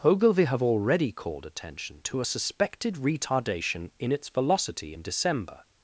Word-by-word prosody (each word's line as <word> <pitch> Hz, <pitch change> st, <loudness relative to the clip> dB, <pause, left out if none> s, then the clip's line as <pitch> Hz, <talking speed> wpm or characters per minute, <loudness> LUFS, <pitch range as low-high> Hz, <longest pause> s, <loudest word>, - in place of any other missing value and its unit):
Ogilvy 195 Hz, -2 st, +7 dB
have 130 Hz, -4 st, 0 dB
already 120 Hz, -, +3 dB
called -, -, -9 dB
attention 75 Hz, -, -10 dB
to 130 Hz, -, -2 dB
a -, -, -2 dB
suspected 200 Hz, -, -1 dB
retardation 130 Hz, -, -1 dB
in 120 Hz, -, -2 dB
its 145 Hz, 0 st, -2 dB
velocity 130 Hz, -, 0 dB
in 80 Hz, +1 st, -13 dB
December. -, -, -1 dB
130 Hz, 145 wpm, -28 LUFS, 110-170 Hz, -, Ogilvy